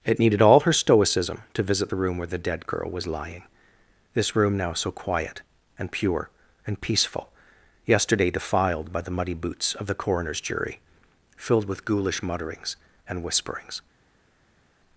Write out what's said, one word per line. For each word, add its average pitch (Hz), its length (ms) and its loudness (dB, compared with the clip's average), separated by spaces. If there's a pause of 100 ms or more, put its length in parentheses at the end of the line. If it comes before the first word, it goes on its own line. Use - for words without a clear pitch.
It 113 140 2
needed 110 240 4
all 113 200 10
her 165 120 2
stoicism 95 680 4 (100)
to - 80 -2
visit 98 300 0
the 95 80 -2
room 92 200 -2
where 85 100 -6
the 90 100 -6
dead 85 280 -4
girl 82 240 -4
was 87 180 -6
lying, 80 360 -8 (720)
this - 200 0
room 101 240 4
now 87 140 -2
so 87 200 -4
quiet, - 500 -4 (360)
and 95 140 -8
pure, 87 380 -2 (360)
and 104 140 -6
peaceful, - 500 -4 (560)
yesterday 104 460 2
defiled 85 640 0
by 87 80 -4
the 87 100 -10
muddy 90 240 -4
boots 82 400 -6
of 104 120 -8
the 98 80 -4
coroner's 85 440 -2
jury, - 400 -6 (560)
filled 110 320 0
with 95 180 -6
ghoulish 98 380 0
mutterings 85 540 -6 (320)
and 90 140 -6
whisperings. - 580 -6 (1160)